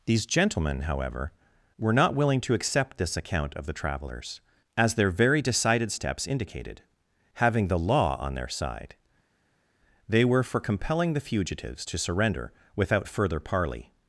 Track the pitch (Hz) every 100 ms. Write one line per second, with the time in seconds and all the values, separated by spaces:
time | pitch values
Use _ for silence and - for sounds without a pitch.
0 | - 113 - 165 208 - 78 67 73 69
1 | 65 64 71 _ _ _ _ _ 110 117
2 | 175 139 147 135 - 113 - 143 135 -
3 | 87 - - 85 73 - 71 78 76 69
4 | 71 60 - - _ _ _ - 113 113
5 | 98 87 123 151 127 113 113 117 113 -
6 | 71 - - 135 - 67 - - _ _
7 | _ _ _ - 120 113 95 90 85 143
8 | 90 65 69 65 62 - 67 55 - -
9 | _ _ _ _ _ _ _ _ _ _
10 | - 110 120 127 120 123 - 104 - 160
11 | 170 147 - 110 90 - 58 64 - 85
12 | - 87 110 80 58 _ _ - 98 104
13 | - - 98 80 - 95 80 60 - _